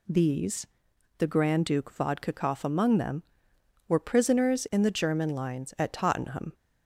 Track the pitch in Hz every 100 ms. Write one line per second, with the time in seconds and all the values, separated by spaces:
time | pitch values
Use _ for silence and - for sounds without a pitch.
0 | - 170 160 139 196 - - _ _ _
1 | _ _ 160 160 151 160 165 143 - -
2 | 143 143 - - 139 139 143 156 240 214
3 | - 143 _ _ _ _ _ _ _ 160
4 | - 240 240 247 254 254 - 202 214 208
5 | 160 156 156 143 131 127 135 - 156 -
6 | 180 - - 131 - - _ _